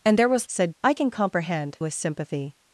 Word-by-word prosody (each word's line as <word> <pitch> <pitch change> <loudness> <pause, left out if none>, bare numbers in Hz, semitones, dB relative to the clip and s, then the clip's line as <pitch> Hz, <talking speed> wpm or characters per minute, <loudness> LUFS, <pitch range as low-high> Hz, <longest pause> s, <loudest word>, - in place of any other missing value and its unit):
"And 215 0 +6
there 235 +1 +6
was 255 -1 +2
said; 180 -4 0
I 260 +3 +5
can 290 -3 0
comprehend," 175 -8 -2
with 155 -1 -3
sympathy. 150 -4 -5
175 Hz, 200 wpm, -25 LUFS, 155-230 Hz, -, And